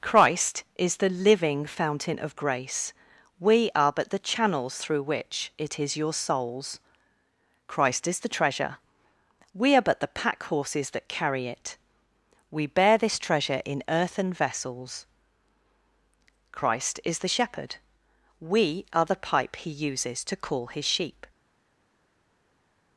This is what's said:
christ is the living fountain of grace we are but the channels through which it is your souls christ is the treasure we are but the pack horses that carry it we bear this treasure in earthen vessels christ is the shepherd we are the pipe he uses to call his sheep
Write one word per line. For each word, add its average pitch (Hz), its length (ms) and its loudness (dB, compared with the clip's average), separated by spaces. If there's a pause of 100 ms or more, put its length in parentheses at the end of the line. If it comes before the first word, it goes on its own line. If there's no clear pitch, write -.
christ - 600 4 (140)
is 180 200 0
the 190 140 2
living 170 560 4
fountain 151 500 -2
of - 180 -8
grace 131 560 -4 (480)
we 220 360 4
are 143 160 6
but - 180 -4
the 196 80 -2
channels 180 640 0
through 147 240 0
which - 560 -4
it 156 200 -6
is 147 160 -2
your 156 180 -2
souls 131 680 -4 (880)
christ 135 400 2
is 175 120 -2
the - 160 -6
treasure 143 420 0 (760)
we 262 220 4
are 247 80 8
but - 160 2
the 139 80 -2
pack - 380 -4
horses 143 460 -4
that - 180 -10
carry 135 400 -2
it - 280 -12 (720)
we 151 160 -2
bear 190 320 6
this 214 220 0
treasure 143 460 0
in 139 240 -6
earthen 180 440 -2
vessels 127 720 -6 (1500)
christ - 500 -2
is 165 160 -2
the - 160 -4
shepherd - 400 -4 (640)
we 175 540 0
are 165 120 2
the - 220 -2
pipe - 300 0
he - 140 -10
uses 139 520 -6
to - 140 -6
call 123 300 -6
his 147 180 -8
sheep - 420 -4 (1700)